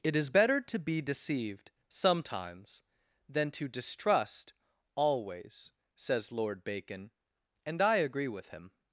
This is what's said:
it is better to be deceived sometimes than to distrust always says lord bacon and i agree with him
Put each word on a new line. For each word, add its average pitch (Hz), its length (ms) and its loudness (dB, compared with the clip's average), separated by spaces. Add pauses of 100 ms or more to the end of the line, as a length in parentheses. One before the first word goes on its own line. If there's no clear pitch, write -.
it 156 120 0
is 147 160 2
better 233 320 6
to 233 180 -2
be 160 220 0
deceived 131 720 -2 (180)
sometimes 101 920 -2 (460)
than 147 220 0
to 147 160 -4
distrust - 880 0 (420)
always 113 760 -2 (240)
says 120 340 -2
lord 107 320 -2
bacon 101 480 -8 (560)
and 165 140 -4
i 214 160 4
agree 139 320 0
with 98 200 -8
him 85 220 -12 (220)